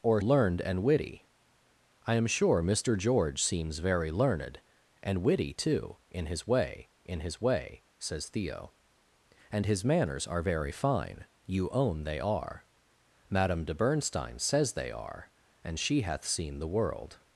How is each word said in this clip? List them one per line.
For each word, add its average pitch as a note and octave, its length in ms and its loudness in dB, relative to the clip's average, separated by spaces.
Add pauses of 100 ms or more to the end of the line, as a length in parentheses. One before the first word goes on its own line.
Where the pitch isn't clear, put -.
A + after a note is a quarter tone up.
"Or A2 180 6
learned G2+ 440 4
and F#2 200 0
witty?" - 440 0 (800)
"I A#2 80 2
am A#2 120 4
sure A2+ 360 4
Mister G#2+ 340 2
George F2+ 460 2
seems D#2+ 420 -2
very F2 260 2
learned, E2 500 0 (420)
and F#2+ 160 0
witty G2+ 340 2
too, - 460 -2 (120)
in F2 140 -4
his D#2+ 220 -6
way A2+ 420 0 (160)
in F2+ 140 -6
his E2 220 -6
way," G#2+ 420 -2 (160)
says - 320 -8
Theo; D2+ 420 -6 (800)
"and G#2 140 0
his G2 180 2
manners G2+ 440 2
are E2+ 160 0
very D#2 280 0
fine F#2+ 540 -2 (200)
you F#2+ 240 0
own G#2 340 0
they D2+ 160 -4
are. F#2+ 460 -4 (600)
Madame F#2 360 2
de D#2 100 -4
Bernstein E2+ 640 0
says C#3+ 360 2
they B1+ 180 -4
are, - 400 -10 (320)
and E2 160 -4
she D3 220 2
hath E2+ 260 -2
seen C#2+ 320 -4
the D#2+ 100 -4
world. F2+ 480 -2 (180)